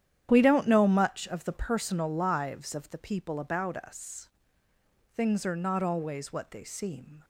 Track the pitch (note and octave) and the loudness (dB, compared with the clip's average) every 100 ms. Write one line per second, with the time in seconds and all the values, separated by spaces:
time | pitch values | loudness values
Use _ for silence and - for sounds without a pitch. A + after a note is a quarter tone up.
0 | _ _ - A#3+ C4 C#4+ - A3 G3+ F#3+ | _ _ 6 8 8 6 6 6 6 4
1 | G3 - - E3+ - - - A3+ - F3 | 2 -2 -8 -6 -6 -8 -4 -4 -2 -4
2 | D#3+ D#3 F#3 D#3+ C#3 - C#3+ D3+ - D#3+ | -2 -2 0 0 -2 -8 -10 -12 -10 -16
3 | - G3 - D3 D3 E3+ F#3+ - - - | -8 -6 -4 -8 -4 -4 -4 -8 -12 -16
4 | - - - _ _ _ _ _ _ _ | -16 -16 -20 _ _ _ _ _ _ _
5 | _ - A3+ G#3 F#3+ E3+ F#3 F#3+ F#3 E3+ | _ -2 0 0 -2 -2 -2 0 0 -2
6 | D#3 C#3 C#3+ D#3 - - - - G3+ C3 | -4 -8 -8 -8 -8 -14 -14 -10 -8 -10
7 | B2+ D3+ | -16 -20